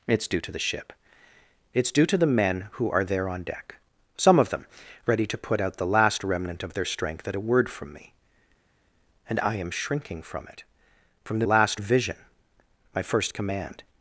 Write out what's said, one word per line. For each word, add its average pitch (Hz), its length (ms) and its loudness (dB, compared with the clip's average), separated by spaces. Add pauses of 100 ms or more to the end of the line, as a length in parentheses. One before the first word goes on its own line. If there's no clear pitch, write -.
It's 110 200 2
due 87 140 -2
to - 100 -12
the - 80 -10
ship, - 340 -6 (800)
it's 127 180 0
due 147 160 6
to 202 100 0
the 170 100 4
men 98 460 2
who 113 160 -2
are 95 140 2
there 95 260 -2
on 90 140 -6
deck - 320 -10 (420)
some 185 200 8
of 131 120 4
them, - 180 -6 (400)
ready 110 180 2
to - 100 -6
put - 240 -2
out 95 180 -2
the 92 80 -2
last 107 380 4
remnant 90 380 -4
of 87 140 -10
their 92 100 -2
strength - 420 -6
at 101 80 -6
a 101 40 -2
word 117 280 2
from - 240 -12
me. - 220 -20 (1160)
And 113 100 0
I 107 140 -2
am 90 160 -6
shrinking 98 520 -6
from 69 240 -10
it. - 180 -20 (600)
From 110 140 -4
the 110 80 2
last 107 380 4
vision. 107 400 0 (800)
My 95 80 -2
first - 320 -2
command. 98 480 -6 (180)